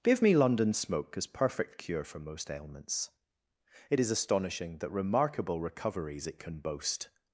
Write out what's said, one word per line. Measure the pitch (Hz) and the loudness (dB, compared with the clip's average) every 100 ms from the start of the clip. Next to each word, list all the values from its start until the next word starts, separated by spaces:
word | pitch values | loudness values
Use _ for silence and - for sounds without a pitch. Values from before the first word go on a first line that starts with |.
Give | 233 247 | 4 6
me | 220 | 8
London | 165 131 117 107 | 8 6 6 2
smoke | 104 - 82 - 98 | 2 -2 -2 -2 -8
as | - | -8
perfect | - 131 - - - | 0 0 0 -6 -8
cure | - 82 73 | -6 -4 -4
for | 80 | -10
most | 76 78 - | -12 -10 -8
ailments. | 73 76 71 71 - - _ _ _ _ _ _ - - | -10 -10 -14 -8 -8 -8 _ _ _ _ _ _ -20 0
It | 139 | 2
is | 113 | 2
astonishing | 113 - 98 92 - 85 80 | 0 2 0 0 -6 -8 -6
that | 73 | -4
remarkable | 98 98 117 147 147 92 85 | -2 0 2 2 -2 -4 -2
recoveries | 82 - 110 95 78 71 76 | -4 -4 -6 -4 -6 -6 -8
it | - | -10
can | - 80 | -10 -6
boast. | 78 73 - - - _ _ | -6 -4 -6 -6 -10 _ _